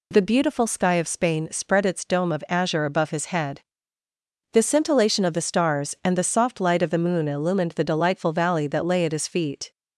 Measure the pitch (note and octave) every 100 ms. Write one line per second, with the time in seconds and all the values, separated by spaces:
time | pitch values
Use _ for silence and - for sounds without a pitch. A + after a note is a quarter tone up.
0 | _ G#3+ F#3 A#3+ D4 - A#3 - F#3 F3
1 | D#3+ - F3 D#3 D#3+ - - G3 G3 E3+
2 | - F3+ F3 D3+ - F3+ F3+ E3 D3+ D3
3 | D#3 D#3 - F3 C#3+ C3+ _ _ _ _
4 | _ _ _ _ _ A3+ A3+ D4 D#4 C4+
5 | G#3+ - F#3 E3 - F#3 E3 D3 D3 -
6 | F#3 F3+ F3 A3+ B3 - F3+ F3 E3+ E3+
7 | E3+ F3 D3+ C#3+ D#3+ F#3+ E3+ - D#3 D#3
8 | F3 F#3+ E3+ D#3+ E3+ E3 D3 D3+ E3+ F3+
9 | E3 D3+ - F3+ D3+ C#3 - _ _